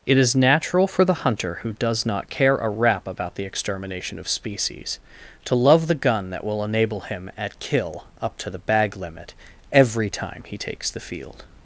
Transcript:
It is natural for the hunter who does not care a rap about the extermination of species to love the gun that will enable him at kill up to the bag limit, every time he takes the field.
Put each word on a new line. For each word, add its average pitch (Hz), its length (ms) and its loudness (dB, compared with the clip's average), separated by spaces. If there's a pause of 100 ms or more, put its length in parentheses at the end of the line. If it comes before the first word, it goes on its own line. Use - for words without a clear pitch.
It 135 120 4
is 127 180 4
natural 147 520 4
for - 180 4
the 180 80 2
hunter 104 480 -2
who 113 120 -6
does 117 320 -2
not 101 240 -2
care 135 280 2
a 113 120 -2
rap 107 360 2
about 90 300 -6
the 98 100 -4
extermination 95 720 -6
of 90 100 -10
species - 720 -6 (480)
to 127 100 2
love 151 320 6
the 165 80 2
gun 104 360 0
that 90 120 -6
will 107 200 -2
enable 107 380 0
him 95 360 -10
at 104 220 -8
kill 87 440 -4 (180)
up - 180 -4
to - 100 -8
the 92 100 -8
bag 107 380 2
limit, 85 360 -12 (380)
every 113 380 6
time - 360 -8
he 101 120 -10
takes - 340 -8
the - 80 -10
field. - 440 -12 (220)